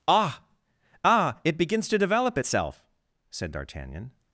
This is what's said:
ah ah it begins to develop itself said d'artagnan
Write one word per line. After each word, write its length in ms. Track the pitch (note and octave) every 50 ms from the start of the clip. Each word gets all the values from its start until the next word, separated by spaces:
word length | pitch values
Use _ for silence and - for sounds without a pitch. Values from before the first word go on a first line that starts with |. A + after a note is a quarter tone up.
| _
ah 360 | - F3 G#3+ G#3 D#3+ - - _ _ _ _ _ _ _ _ _ _ _ - -
ah 360 | F#3 A#3 A3+ F3+ C#3+ A#2 - _
it 140 | E3 D#3
begins 300 | E3 F3 D3+ G#3+ A3 - -
to 100 | A3 G3+
develop 400 | G3 F3+ G#3 A#3+ B3+ B3 A#3+
itself 480 | C#3+ B2 - - G2+ E2+ C#2+ - _ _ _ _ _ _ _ _ _ _ _
said 220 | - - F2+ E2
d'artagnan 600 | D2 D2 C#2 - - - C2+ C2 C#2 E2+ A2 C3 _ _ _ _